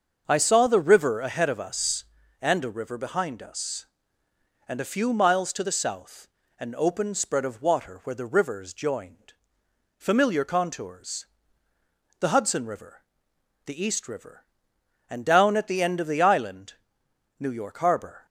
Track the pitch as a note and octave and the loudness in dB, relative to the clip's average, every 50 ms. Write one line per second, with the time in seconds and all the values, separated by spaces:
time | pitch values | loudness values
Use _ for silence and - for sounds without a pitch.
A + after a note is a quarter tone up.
0 | _ _ _ _ _ - C#3+ D#3 - - A3 A#3 B3 B3 A#3 G3 D3+ D3+ G#3 G3 | _ _ _ _ _ 0 2 2 4 6 6 6 6 6 4 2 8 8 6 8
1 | D3+ C3 A2 A2 C3 B2+ - E3 E3+ C#3+ B2 G#2 F#2+ - - - - - - - | 8 2 0 0 -4 -6 0 0 0 0 0 -4 -6 -8 -6 -4 -2 -2 -4 -4
2 | - _ _ _ _ _ _ _ C3 C#3+ F#3 F#3 C#3 A#2+ G2 A2+ A2 - B2+ A#2 | -8 _ _ _ _ _ _ _ 0 2 2 2 0 -4 -6 -6 -8 -8 -6 -8
3 | B2+ A2+ - F3+ F#3 D#3 B2 G2+ - - - - - - - - - _ _ _ | -8 -4 -4 -4 -4 -4 -8 -12 -16 -14 -10 -10 -8 -8 -10 -12 -14 _ _ _
4 | _ _ _ _ _ _ _ _ _ _ _ _ _ - B2+ B2 C3+ - - F#3+ | _ _ _ _ _ _ _ _ _ _ _ _ _ -10 -8 -8 -8 -6 -4 -2
5 | A3 B3 A#3+ G#3+ G3 F3 F3+ F#3+ F#3 E3+ - - F#3 F#3+ F#3 - - A#2+ G2+ F#2 | -2 0 2 4 4 4 4 2 -2 -4 -6 -6 -4 -4 -4 -2 -2 -4 -4 -6
6 | F#2 - - - - _ _ _ _ _ _ _ B2+ A#2+ A#2+ C3 D3+ F3 F3 - | -14 -20 -20 -20 -20 _ _ _ _ _ _ _ -10 -10 -4 0 0 0 0 -2
7 | G#3 G#3 G3 - - _ D3+ C#3 B2+ C3+ A#2 G#2+ C3+ E3+ E3 C3+ - - F#2 F#2 | -6 -4 -4 -6 -4 _ -2 -2 -2 -4 -8 -2 0 0 0 0 -2 -10 -18 -12
8 | _ C3+ B2+ A2+ B2 A2+ B2+ G3 G3 C#3 G#2+ G2 F#2+ F2+ - - C#3+ D3 C#3 A#2 | _ -10 -8 -8 -8 0 2 2 2 2 -4 -8 -10 -14 -12 -4 -4 -2 -2 -4
9 | F#2+ F2+ F2 _ _ - _ _ _ _ _ _ _ _ _ _ _ _ _ _ | -8 -14 -20 _ _ -20 _ _ _ _ _ _ _ _ _ _ _ _ _ _
10 | - - G3 B3 C#4+ B3+ F3+ D3 C#3 - F3 F3+ F3+ E3+ - - A2+ F2+ F2+ F2+ | -2 2 4 4 4 2 2 -2 -2 0 0 -2 -2 -2 -6 -10 -12 -12 -12 -16
11 | F2 - - - - _ _ _ _ _ _ _ _ _ _ _ _ _ _ _ | -14 -12 -12 -12 -12 _ _ _ _ _ _ _ _ _ _ _ _ _ _ _
12 | _ _ _ _ F#3 D#3 F#3 C4+ G#3+ - - D#3 A#2+ A2 G#2+ G2 F2 E2+ - - | _ _ _ _ -2 2 2 2 2 2 -4 -4 -4 -6 -10 -12 -12 -20 -20 -20
13 | _ _ _ _ _ _ _ _ _ _ _ _ _ - C#3+ D3 F#3+ A3 - - | _ _ _ _ _ _ _ _ _ _ _ _ _ -14 -8 -6 -4 -4 -4 -6
14 | - - A2 F#2+ - - - - _ _ _ _ _ _ _ _ _ _ _ _ | -8 -10 -12 -12 -14 -20 -20 -20 _ _ _ _ _ _ _ _ _ _ _ _
15 | _ _ B2+ B2 A#2 D#3 E3 F3+ G3+ G#3 G#3 G#3+ G#3 - F#3+ F#3 F3 F3 F3+ F3 | _ _ -10 -6 2 6 6 6 6 6 4 0 -2 -2 -2 0 0 0 0 -2
16 | E3+ D#3 D3+ D3 E3+ F#3+ G3+ D#3 A2+ G2+ F#2 F#2+ G2 - - _ _ _ _ _ | -2 -2 0 4 4 4 4 4 0 -6 -10 -14 -20 -20 -20 _ _ _ _ _
17 | _ _ _ _ _ _ _ _ C#3 C3+ A#2+ A2+ G#2 G2 _ - D#3 F3 E3 A#2 | _ _ _ _ _ _ _ _ -8 -6 -6 -6 -8 -10 _ 0 2 2 2 2
18 | - E2+ - - _ _ | -2 -12 -18 -20 _ _